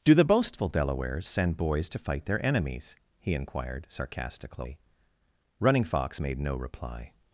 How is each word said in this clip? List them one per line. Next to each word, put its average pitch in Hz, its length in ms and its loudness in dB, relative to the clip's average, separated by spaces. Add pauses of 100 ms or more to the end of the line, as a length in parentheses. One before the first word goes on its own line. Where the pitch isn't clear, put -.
"Do 151 120 10
the 160 100 8
boastful 208 420 2
Delawares 69 600 -2
send 87 300 2
boys 78 320 0
to - 100 -6
fight 73 260 -4
their 101 180 -2
enemies?" 82 520 -2 (240)
he 90 160 -2
inquired, 65 520 -6
sarcastically. - 920 -10 (800)
Running 127 240 4
Fox 67 360 -2
made 67 220 -2
no 71 160 0
reply. 60 560 -10 (220)